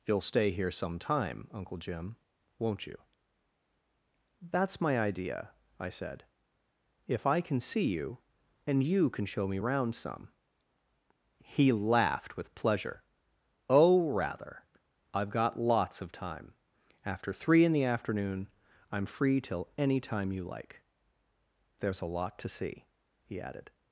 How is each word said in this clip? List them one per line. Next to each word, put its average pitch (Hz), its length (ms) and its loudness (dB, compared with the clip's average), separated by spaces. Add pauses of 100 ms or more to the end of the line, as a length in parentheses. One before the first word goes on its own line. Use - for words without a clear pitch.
"You'll 101 160 2
stay 107 300 2
here 92 200 -2
some 85 260 -4
time, 98 540 -2
Uncle 95 260 -10
Jim, 90 380 -8 (420)
won't 113 300 -2
you?" - 100 -14 (1400)
"That's 180 400 -2
my 143 180 2
idea," 90 520 -2 (280)
I 90 100 -6
said, 82 360 -10 (800)
"if 127 220 0
I 151 120 4
can 147 200 -2
see 175 300 0
you, 80 280 -2 (480)
and 135 180 2
you 165 280 2
can 101 160 -4
show 98 200 -2
me 95 120 -2
round 120 360 0
some." - 360 -8 (1080)
He 139 320 2
laughed 107 640 2
with - 160 -10
pleasure. - 520 -2 (640)
"Oh, 165 420 8
rather. - 560 -4 (480)
I've 101 160 0
got 113 280 0
lots 117 420 2
of 90 100 -8
time. 82 420 -10 (500)
After 98 300 -6
three 165 320 6
in 170 60 2
the 143 140 4
afternoon 101 680 -2 (400)
I'm 101 160 -2
free 135 340 2
till - 360 -6
any 135 220 2
time 101 320 -2
you 95 120 -4
like. - 400 -12 (960)
There's 98 220 -2
a 85 100 -6
lot 87 280 -4
to - 100 -8
see," - 380 -8 (380)
he 95 160 -10
added. - 300 -12 (200)